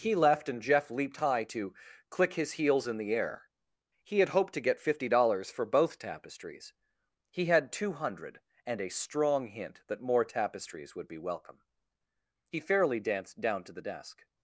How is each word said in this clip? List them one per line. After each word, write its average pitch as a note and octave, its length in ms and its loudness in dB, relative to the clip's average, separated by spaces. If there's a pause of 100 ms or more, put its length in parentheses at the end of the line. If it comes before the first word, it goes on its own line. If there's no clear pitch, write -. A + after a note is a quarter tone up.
He A3 140 0
left D3+ 340 6
and A#2+ 140 -6
Jeff C#3+ 260 4
leaped C3+ 280 -4
high C3 260 0
to G2+ 320 -6 (340)
click F3+ 240 0
his D#3 200 -4
heels C#3 340 2
in A2+ 100 -4
the G#2+ 160 -2
air. G#2+ 300 -2 (600)
He G#3 140 -2
had F#3+ 120 6
hoped F#3 260 2
to D3 60 -4
get B2 180 2
fifty D3 280 -2
dollars A2+ 440 4
for - 120 -4
both C#3 360 2
tapestries. - 760 -12 (560)
He F3+ 160 -4
had D#3+ 260 4
two G#3 220 -4
hundred G2 460 -8 (260)
and A#2 160 -4
a F#2 80 -4
strong C#3+ 560 -2
hint G2+ 440 -12
that G#2 120 -6
more B2 240 2
tapestries F2+ 680 -6
would F2 120 -8
be D#2+ 120 -12
welcome. E2+ 400 -8 (920)
He E3 100 -6
fairly D#3+ 400 2
danced G2+ 400 -4
down G#2+ 260 -2
to F#2+ 80 -16
the E2+ 80 -12
desk. E2+ 440 -12 (200)